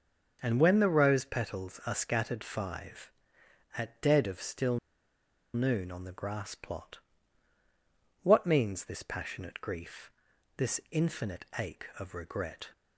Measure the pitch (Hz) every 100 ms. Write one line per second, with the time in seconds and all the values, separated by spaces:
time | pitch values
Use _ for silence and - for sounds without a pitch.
0 | _ _ _ _ 123 117 165 208 202 156
1 | 143 139 - 127 110 95 95 - - 110
2 | - 117 110 113 - - 95 87 90 -
3 | - _ _ _ _ _ _ - 113 _
4 | 147 151 104 92 - - 127 120 _ _
5 | _ _ _ _ _ 120 131 113 90 90
6 | 90 90 101 104 101 - - 85 - -
7 | _ _ _ _ _ _ _ _ _ _
8 | _ _ 175 220 175 151 107 95 - -
9 | - 92 90 - 87 - - 87 85 -
10 | - _ _ _ _ - 127 - _ 156
11 | 165 - 107 87 - - 95 - - -
12 | 95 87 80 - 85 - - _ _